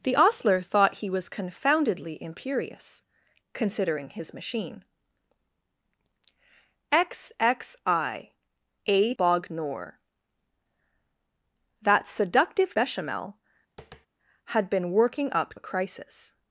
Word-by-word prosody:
The 255 -1 +1
ostler 260 - +5
thought 195 +2 +4
he 205 - -6
was 185 -2 -2
confoundedly 195 - 0
imperious, 260 +12 -4 0.5
considering 190 - -1
his 165 - -9
machine. 230 -3 -7 2.1
X 350 +8 +2
X 245 - +2
I. - - 0 0.5
A 205 +4 +4
BOGNOR 175 -5 -1 1.8
That 205 -1 +4
seductive 340 - +2
Bechamel, - - -2 1.1
had 215 -5 0
been 185 -3 -1
working 245 +7 +2
up - - -1
a - - -20
crisis. 185 0 -5
205 Hz, 85 wpm, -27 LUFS, 180-255 Hz, 2.1 s, ostler